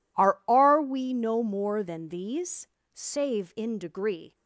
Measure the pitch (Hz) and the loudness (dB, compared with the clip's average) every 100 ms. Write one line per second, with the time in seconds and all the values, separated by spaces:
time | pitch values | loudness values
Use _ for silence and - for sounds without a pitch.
0 | _ - 196 196 - 247 285 294 277 262 | _ 2 4 2 2 6 8 6 2 -4
1 | 254 254 226 226 226 196 202 208 185 165 | -2 -2 0 0 -2 -2 -2 -2 -4 -8
2 | 160 175 196 285 349 - - _ _ - | -8 -8 -6 -6 -6 -10 -14 _ _ -14
3 | - 294 285 220 175 - 220 214 170 190 | -8 -2 0 -2 -4 -6 -6 -6 -8 -4
4 | 214 165 - _ | -4 -4 -10 _